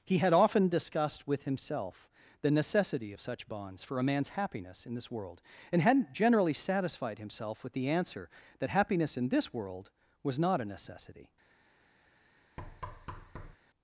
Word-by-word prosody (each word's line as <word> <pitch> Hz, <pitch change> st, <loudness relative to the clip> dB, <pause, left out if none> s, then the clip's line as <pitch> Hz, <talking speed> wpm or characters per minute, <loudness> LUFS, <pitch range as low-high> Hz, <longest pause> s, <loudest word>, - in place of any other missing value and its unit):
He 190 Hz, -, +2 dB
had 185 Hz, -1 st, +4 dB
often 210 Hz, +1 st, +7 dB
discussed 155 Hz, -4 st, -1 dB
with 145 Hz, 0 st, -1 dB
himself 135 Hz, -3 st, -5 dB, 0.3 s
the 145 Hz, -, +3 dB
necessity 150 Hz, -, +2 dB
of 100 Hz, -, -15 dB
such 125 Hz, -1 st, -8 dB
bonds 100 Hz, -4 st, -11 dB
for 135 Hz, -2 st, -5 dB
a -, -, 0 dB
man's 140 Hz, +1 st, +1 dB
happiness 115 Hz, -, -6 dB
in 120 Hz, -, -10 dB
this 120 Hz, 0 st, -8 dB
world, 95 Hz, -7 st, -10 dB, 0.3 s
and 175 Hz, -1 st, +4 dB
hadn't 250 Hz, +4 st, +5 dB
generally 210 Hz, -7 st, +5 dB
satisfied 135 Hz, -, -2 dB
himself 105 Hz, +1 st, -8 dB
with 130 Hz, -, -10 dB
the 130 Hz, 0 st, -2 dB
answer 150 Hz, -, -2 dB, 0.3 s
that 135 Hz, -, -2 dB
happiness 185 Hz, -7 st, +2 dB
in 125 Hz, 0 st, -1 dB
this 295 Hz, -, +1 dB
world 95 Hz, -4 st, -8 dB, 0.3 s
was 140 Hz, 0 st, -2 dB
not 180 Hz, +2 st, +3 dB
a -, -, -6 dB
necessity. 100 Hz, -2 st, -13 dB
140 Hz, 150 wpm, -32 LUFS, 110-180 Hz, 0.3 s, often